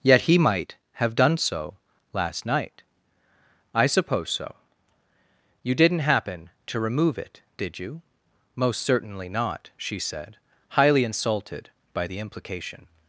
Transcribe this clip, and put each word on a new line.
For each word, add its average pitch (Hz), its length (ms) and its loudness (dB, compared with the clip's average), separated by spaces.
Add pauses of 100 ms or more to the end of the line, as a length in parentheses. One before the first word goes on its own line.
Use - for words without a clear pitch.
"Yet 127 180 8
he 170 160 6
might 104 380 2 (180)
have 117 220 -2
done 135 220 4
so 82 380 -6 (380)
last 90 320 -4
night?" 120 380 -4 (880)
"I 117 140 4
suppose 120 420 0
so." - 260 -8 (1080)
"You 123 120 -2
didn't 170 240 4
happen 113 520 -2 (160)
to 120 120 -6
remove 127 380 0
it, - 240 -12 (160)
did 92 220 -8
you?" 123 220 -10 (540)
"Most 123 280 0
certainly 101 460 -2
not," 107 460 -6
she - 220 -8
said, - 400 -10 (320)
highly 143 340 4
insulted 107 680 -4 (220)
by 90 140 -2
the 92 140 -8
implication. - 720 -12 (180)